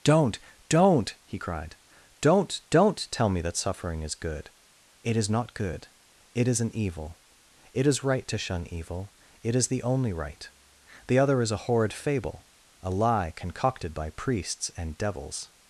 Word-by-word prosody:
"Don't, 150 - +5 0.3
don't!" 165 - +6
he - - -9
cried - - -7 0.5
"don't - - +5
don't - - +5
tell 110 - +2
me 90 -3 0
that 85 +1 -4
suffering 90 -4 -3
is 75 - -3
good. 80 -3 -8 0.5
It 115 -1 0
is 110 -2 +2
not 120 +3 -1
good; - - -6 0.5
it 120 +1 +2
is 120 -2 +3
an 115 -1 -2
evil. 85 -7 -5 0.5
It 130 +5 +2
is 135 -2 +4
right 130 -2 0
to 110 - -2
shun 90 -4 -4
evil; 90 +3 -9 0.3
it 115 +2 -1
is 125 -2 +5
the 130 -1 -2
only 125 -3 0
right. 75 -3 -9 0.6
The 125 - +4
other 135 -2 +5
is 115 -1 +1
a 105 - 0
horrid 115 -4 +2
fable 140 -4 -3 0.4
a 95 - -5
lie 100 -4 +2
concocted 90 -1 -3
by 75 0 -6
priests - - -3
and 80 -3 -8
devils!" 105 -3 -5
110 Hz, 170 wpm, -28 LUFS, 85-125 Hz, 0.6 s, don't